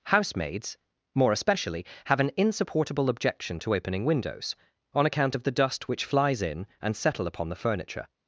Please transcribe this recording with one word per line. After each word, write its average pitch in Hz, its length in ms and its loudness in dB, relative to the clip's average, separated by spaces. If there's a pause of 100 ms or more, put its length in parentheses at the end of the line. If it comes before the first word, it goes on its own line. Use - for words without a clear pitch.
Housemaids, 98 720 0 (380)
more 131 160 6
especially, 104 540 0 (200)
have 135 140 4
an 139 180 2
insupportable 156 720 2
objection - 500 -2
to 110 140 0
opening 95 320 -2
windows, 143 500 -2 (380)
on 143 120 2
account 143 300 0
of 123 100 -4
the 135 80 0
dust 131 360 0
which - 180 -4
flies 139 360 2
in 85 260 -4 (140)
and 107 160 -2
settle 117 300 -2
upon 85 220 -4
the 85 60 -4
furniture. - 520 -4 (200)